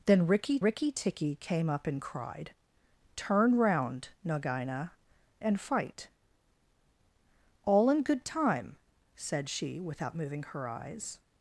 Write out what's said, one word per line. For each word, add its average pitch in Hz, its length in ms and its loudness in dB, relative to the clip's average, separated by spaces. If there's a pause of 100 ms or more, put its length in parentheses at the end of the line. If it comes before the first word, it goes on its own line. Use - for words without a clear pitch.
Then 185 220 6
Rikki 208 340 2
Rikki 247 300 0
tikki 151 460 -4
came 165 320 -2
up 147 180 -2
and 139 140 -2
cried: 135 520 -10 (640)
'Turn 226 400 4
round, 139 520 2 (160)
Nagaina; 139 680 -2 (460)
and 208 220 0
fight!' - 480 -4 (1600)
'All 202 260 6
in 302 120 4
good 262 240 0
time,' 202 500 0 (400)
said 143 320 -4
she, 143 320 -6
without 160 380 -6
moving 147 280 -6
her 135 240 -8
eyes. 139 500 -10 (240)